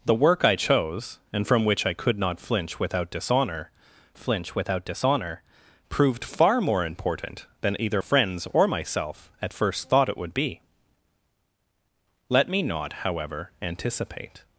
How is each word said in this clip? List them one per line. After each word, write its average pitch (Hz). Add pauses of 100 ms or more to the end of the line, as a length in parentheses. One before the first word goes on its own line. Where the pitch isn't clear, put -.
The 117
work 156
I 107
chose, 92 (120)
and 104
from 113
which 104
I 92
could 113
not 92
flinch 92
without 90
dishonor 87 (460)
flinch 95
without 92
dishonor, 92 (440)
proved 131
far 214
more 101
important - (160)
than 101
either 104
friends 95
or 190
myself 80 (100)
at -
first -
thought 131
it 104
would 85
be. 127 (1700)
Let 127
me 190
not, 80
however, 78 (100)
anticipate. - (160)